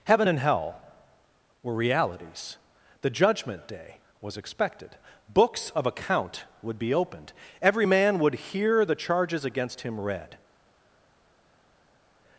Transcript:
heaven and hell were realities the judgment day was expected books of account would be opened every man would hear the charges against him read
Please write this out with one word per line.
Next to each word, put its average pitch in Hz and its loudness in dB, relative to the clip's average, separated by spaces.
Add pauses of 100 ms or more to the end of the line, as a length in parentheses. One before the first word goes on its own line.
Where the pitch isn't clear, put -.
heaven 208 6
and 165 2
hell 95 0 (800)
were 120 -4
realities 110 -2 (440)
the 135 0
judgment 123 0
day 82 -16 (220)
was 104 -10
expected - -6 (300)
books 226 4
of 143 0
account 117 -2 (180)
would 110 -6
be 117 -2
opened 139 -4 (280)
every 202 2
man 190 4
would 151 4
hear 214 0
the 160 0
charges 170 -2
against 127 -4
him 113 -6
read 98 -6 (2000)